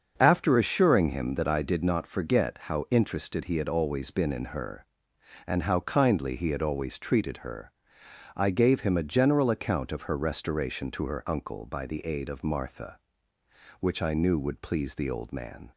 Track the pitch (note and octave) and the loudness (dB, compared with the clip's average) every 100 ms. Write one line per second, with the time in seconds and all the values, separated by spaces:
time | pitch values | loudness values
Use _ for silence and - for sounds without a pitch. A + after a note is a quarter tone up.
0 | _ _ C3+ E3+ - A#2+ G#2 - F3+ A#2 | _ _ 6 6 6 4 4 4 6 6
1 | D#2+ C#2 B1 C2+ D2+ D#2 D2 E2+ F2 E2+ | 4 0 -2 0 0 0 0 0 2 0
2 | - - E2 B2 C2 - - D2+ D2 A#2+ | -2 -4 2 2 2 -6 -4 -4 2 2
3 | G#2 E2 - E2+ D2+ E2 D2 E2 D#2 C#2+ | 2 -2 -4 -6 -2 -2 0 0 0 -2
4 | C2+ - D#2 B1+ B1+ D2+ G#1+ G1+ _ _ | -4 -2 0 -2 -4 -6 -8 -12 _ _
5 | _ _ _ - - F2+ E2+ F2+ - D3 | _ _ _ -20 -4 -2 2 0 0 2
6 | C3 F2+ C2+ B1+ E2 C#2+ D2+ C#2 C2 - | 4 2 0 -2 -2 0 -2 -2 -6 -8
7 | - A#2 D2 B1+ B1 A1+ G#1 _ _ _ | 0 0 0 -8 -10 -12 -14 _ _ _
8 | - - - - G2+ F#2+ A#2+ C3 G2+ F2+ | -20 -20 -16 -2 0 4 4 4 2 0
9 | D2+ B2 C3+ D3 B2+ A2 - E2+ B1+ D#2 | 0 2 4 4 2 0 -2 -2 -2 -8
10 | - D2+ D#2 D2 - D2+ D2 - C2+ - | -4 -2 -2 -2 -4 -2 -2 -4 -8 -4
11 | C#2 C#2+ - D2+ - G#1+ A1+ C#2+ C2+ D2+ | -4 -4 -4 -4 -4 -12 -8 -8 -6 -6
12 | D#2+ D2 C#2 C#2 D#2 D2 C2 - A1 - | -4 -6 -6 -4 -2 -2 -4 -10 -16 -16
13 | _ _ _ _ _ _ - - F#2 - | _ _ _ _ _ _ -20 -4 -4 0
14 | E2 D#2 F2 E2 C#2 C#2 - E2 C#2 - | 0 2 2 2 0 -6 -6 -4 -4 -4
15 | C#2 A#1 A#1 C2+ A#1 - - | -4 -4 -6 -10 -10 -14 -18